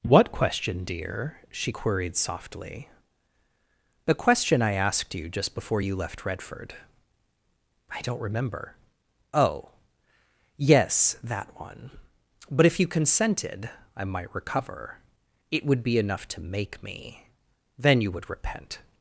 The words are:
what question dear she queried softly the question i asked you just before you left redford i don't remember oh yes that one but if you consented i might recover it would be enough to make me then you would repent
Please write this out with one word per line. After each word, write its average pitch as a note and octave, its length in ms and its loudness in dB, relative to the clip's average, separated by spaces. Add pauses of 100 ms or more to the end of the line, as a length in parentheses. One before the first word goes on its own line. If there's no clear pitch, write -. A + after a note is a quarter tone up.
what - 280 8
question F#2 520 -2
dear F#2 540 -6 (120)
she - 220 -4
queried F#2 480 -2
softly - 720 -6 (1160)
the D#3+ 80 4
question D#3+ 480 4
i G#2+ 100 2
asked G2 420 -2
you E2 140 -6
just F#2+ 260 -6
before G#2 260 -2
you G2 160 -2
left F2 300 -6
redford - 500 -8 (1160)
i - 120 -8
don't A#2+ 180 -6
remember A2+ 560 -4 (560)
oh G2 380 2 (840)
yes C#3 680 6
that A2+ 360 -8
one F#2+ 320 -14 (600)
but D3+ 140 6
if E3 140 4
you F3+ 80 4
consented D#3 840 0 (240)
i G2 100 -6
might F#2 300 -6
recover - 640 -6 (520)
it D#3 140 0
would C3 180 4
be A#2 160 4
enough G2+ 300 0
to - 120 -10
make G2+ 420 -6
me - 460 -14 (500)
then B2+ 220 6
you G2+ 100 2
would - 180 -8
repent - 500 -6 (220)